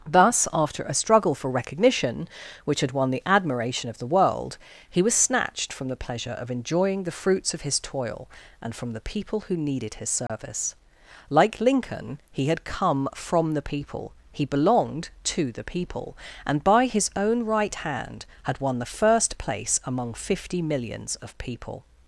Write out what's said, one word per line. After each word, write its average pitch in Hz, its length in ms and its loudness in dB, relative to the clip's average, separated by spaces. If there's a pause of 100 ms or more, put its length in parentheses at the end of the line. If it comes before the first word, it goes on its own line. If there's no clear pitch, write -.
Thus, 202 420 6
after 156 320 -2
a 147 100 -6
struggle 202 420 4
for 135 160 -4
recognition, 147 760 2 (380)
which 147 160 0
had 135 100 0
won 131 200 2
the 131 140 -2
admiration 131 640 2
of 107 100 -10
the 120 80 -6
world, 139 500 2 (320)
he 180 120 2
was 226 120 4
snatched - 580 0
from 131 180 -6
the 127 60 -4
pleasure 120 400 -6
of 123 140 -10
enjoying 180 540 0
the 175 80 -4
fruits - 420 0
of 170 80 -8
his 139 180 -2
toil, - 480 -6 (340)
and - 140 -8
from 240 180 -6
the - 80 -8
people 208 400 -4
who 190 140 -2
needed 139 400 -4
his - 140 -8
service. - 680 -6 (540)
Like 175 320 4
Lincoln, 226 580 0 (120)
he 139 160 -2
had 160 180 -2
come 139 500 0
from 165 380 0
the 147 80 0
people, - 500 -8 (220)
he 151 120 -2
belonged 147 640 2 (160)
to 139 260 -2
the 113 120 -12
people, - 540 -8 (280)
and 147 180 0
by 226 240 6
his 220 300 0
own 220 280 0
right 214 320 0
hand 117 500 -6 (180)
had - 180 -4
won 131 180 0
the 120 60 -4
first 220 520 2
place - 480 -4
among 127 280 -4
fifty - 480 -4
millions 117 560 -4
of - 220 -16
people. 120 440 -10 (240)